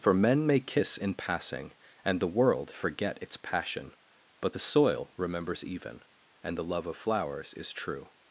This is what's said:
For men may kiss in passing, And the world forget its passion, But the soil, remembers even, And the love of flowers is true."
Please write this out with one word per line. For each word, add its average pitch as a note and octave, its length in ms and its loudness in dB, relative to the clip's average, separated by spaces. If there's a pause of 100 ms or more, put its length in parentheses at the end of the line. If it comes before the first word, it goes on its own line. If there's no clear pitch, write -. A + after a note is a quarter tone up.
For G2 140 6
men B2+ 320 6
may C#3+ 120 6
kiss - 380 0
in G2 200 -2
passing, D#2 580 -4 (320)
And F#2 160 2
the F#2+ 80 2
world G2 420 2
forget F#2 500 -4
its - 140 -8
passion, - 600 -4 (440)
But - 160 -2
the - 60 -6
soil, E2+ 580 2
remembers F2 480 -4
even, - 380 -10 (400)
And F2 160 -4
the E2+ 40 -4
love F2 240 -4
of E2 120 -6
flowers F2 560 -4
is - 180 -10
true." - 380 -8 (200)